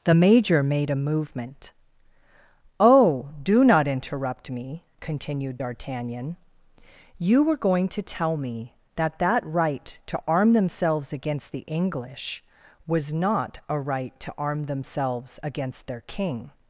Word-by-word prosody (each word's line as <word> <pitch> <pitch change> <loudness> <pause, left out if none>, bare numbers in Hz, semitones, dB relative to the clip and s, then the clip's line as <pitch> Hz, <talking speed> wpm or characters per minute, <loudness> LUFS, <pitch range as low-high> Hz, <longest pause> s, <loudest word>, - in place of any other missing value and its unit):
The 165 - +6
major 180 -1 +7
made 145 +1 0
a 140 - 0
movement. 140 -3 -4 1.1
"Oh! 195 - +7
do 220 - +5
not 180 - +7
interrupt 135 0 -5
me," 130 +6 -9 0.2
continued 140 -4 -6
D'Artagnan. 125 +3 -7 0.8
"You 225 +11 +4
were 315 0 +2
going 190 -6 +1
to 210 - -3
tell 160 -4 -2
me 120 -4 -8 0.2
that 160 -1 -2
that 180 0 +2
right 155 -4 -2
to - - -4
arm 190 +8 +5
themselves 165 -8 +1
against 145 -2 -4
the 135 - -8
English 155 -6 -5 0.4
was 160 -2 -1
not 195 +6 -1
a 150 0 -1
right 135 -3 -5
to - - -8
arm 145 0 -3
themselves 130 -3 -4
against 135 -3 -5
their 120 -3 -8
king. 180 - -6
150 Hz, 135 wpm, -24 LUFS, 135-175 Hz, 1.1 s, major